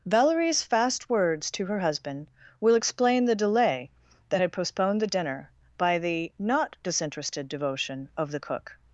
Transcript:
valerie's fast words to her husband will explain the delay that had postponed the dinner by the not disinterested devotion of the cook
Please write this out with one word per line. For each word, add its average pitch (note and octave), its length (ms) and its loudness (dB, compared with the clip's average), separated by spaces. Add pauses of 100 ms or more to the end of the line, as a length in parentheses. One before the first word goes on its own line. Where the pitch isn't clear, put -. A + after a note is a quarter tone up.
valerie's D#4 580 4
fast B3 460 0
words E3+ 420 0
to G3 160 -4
her G#3 120 -2
husband D3 480 -4 (320)
will A3+ 160 4
explain B3 500 2
the A#3 100 2
delay G#3 540 2 (400)
that F#3 120 2
had F3+ 120 2
postponed G3 500 -2
the G#3+ 60 -2
dinner D3 420 -4 (260)
by F3 220 2
the E3 400 -2
not B3 460 -2
disinterested D3+ 640 -6
devotion C3+ 680 -6
of D3+ 160 -4
the D3 80 -6
cook - 380 -10 (160)